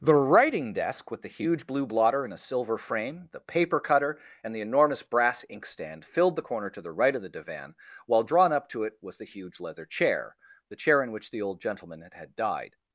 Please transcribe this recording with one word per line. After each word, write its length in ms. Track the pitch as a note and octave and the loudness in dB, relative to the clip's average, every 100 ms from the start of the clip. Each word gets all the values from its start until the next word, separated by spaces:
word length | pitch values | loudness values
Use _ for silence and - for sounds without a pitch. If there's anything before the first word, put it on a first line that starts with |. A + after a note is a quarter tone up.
The 120 | C3+ | 6
writing 580 | D3 C3+ F#3 D4+ A#3 A#2+ | 4 8 6 6 0 -4
desk 380 | F#2 E2+ - - | -2 -2 -4 -10
with 100 | A2 | -12
the 60 | G2 | -12
huge 400 | - D#3 D#3+ - | -4 -2 -2 -2
blue 180 | C3+ | -4
blotter 400 | C3 A2 A2+ C#3 | -2 4 4 2
in 80 | B2 | -4
a 40 | F2 | -10
silver 420 | - B2 A2+ A2 | -4 -4 -2 -4
frame, 500 | - A2+ A#2 E3+ - | -4 -4 -4 -10 -16
the 60 | - | -18
paper 440 | - - E3+ D3+ | -4 0 2 0
cutter, 360 | - D3 D3 D3 - - | 4 2 2 -6 -16 -14
and 100 | A2+ | -10
the 80 | A2+ | -6
enormous 400 | G#2+ C3+ D3 C#3 | 0 4 4 2
brass 420 | - A#2+ A#2+ B2 - | -2 2 2 0 -12
inkstand 560 | G#2+ - - D#2 D#2+ - | -14 -14 -10 -10 -10 -4
filled 300 | - F3+ D#3 | 2 2 2
the 80 | |
corner 260 | - A2+ G2+ | -6 -6 -6
to 100 | G2+ | -10
the 100 | E2 | -10
right 240 | E2 C3 C3 | 2 2 2
of 60 | |
the 80 | F#2+ | -8
divan, 460 | E2 D#2 D2+ C#2 - - - - | -12 -10 -12 -12 -18 -20 -20 2
while 160 | A2+ | 2
drawn 300 | A2+ E3 F3+ | 4 4 4
up 160 | D3 - | 2 -2
to 160 | A#2+ | -6
it 140 | G#2+ _ | -6 _
was 160 | F#2+ - | -14 -12
the 80 | |
huge 340 | A2 G2+ F2+ - | -14 -12 -12 -10
leather 280 | E2+ D#2+ E2 | -10 -10 -10
chair, 500 | - D#3+ E2 A1+ _ _ - _ | 0 2 2 -4 _ _ -20 _
the 80 | G#2 | -4
chair 260 | - C#3+ | 2 2
in 120 | B2 | 2
which 160 | G#2+ - | -6 -8
the 100 | A2 | -4
Old 220 | G2+ F2+ | -4 -4
Gentleman 400 | A2 G2 E2+ D#2+ | -6 -6 -12 -16
had 120 | E2+ | -18
had 220 | - D2+ - | -18 -16 -4
died. 400 | A2 D2+ G#1+ _ _ | -2 -2 -6 _ _